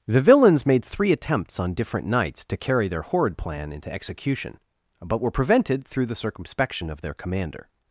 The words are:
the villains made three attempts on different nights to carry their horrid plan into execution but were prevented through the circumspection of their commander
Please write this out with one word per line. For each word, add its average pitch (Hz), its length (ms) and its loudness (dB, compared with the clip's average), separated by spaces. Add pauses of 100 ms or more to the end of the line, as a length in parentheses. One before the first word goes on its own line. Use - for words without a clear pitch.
the 110 120 4
villains 196 460 8
made 131 180 4
three 202 280 -2
attempts 135 480 -2
on 90 140 -2
different 90 340 -4
nights 104 380 -2
to 101 120 -4
carry 123 300 0
their 85 160 -4
horrid 147 340 -2
plan 73 380 -8
into 73 200 -10
execution - 640 -8 (440)
but 92 200 -4
were 120 100 -2
prevented 139 580 0
through 127 180 -2
the 113 100 -6
circumspection - 760 -6
of 76 120 -10
their 76 140 -8
commander 90 540 -6 (220)